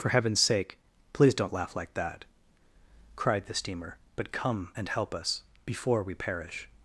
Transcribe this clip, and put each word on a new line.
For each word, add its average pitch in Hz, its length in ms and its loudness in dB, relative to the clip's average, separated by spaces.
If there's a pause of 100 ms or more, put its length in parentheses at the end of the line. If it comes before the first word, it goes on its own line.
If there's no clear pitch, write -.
"For 120 80 0
heaven's 113 320 4
sake, - 380 2 (340)
please 139 220 8
don't 98 180 -2
laugh 92 240 -4
like 85 160 -8
that," 85 320 -4 (920)
cried 104 320 0
the 107 60 -8
steamer, 85 440 -6 (180)
"but - 160 -6
come 107 460 -2
and 104 120 -4
help - 260 -2
us, - 280 -4 (200)
before 113 400 0
we 92 100 -6
perish!" - 560 -6 (160)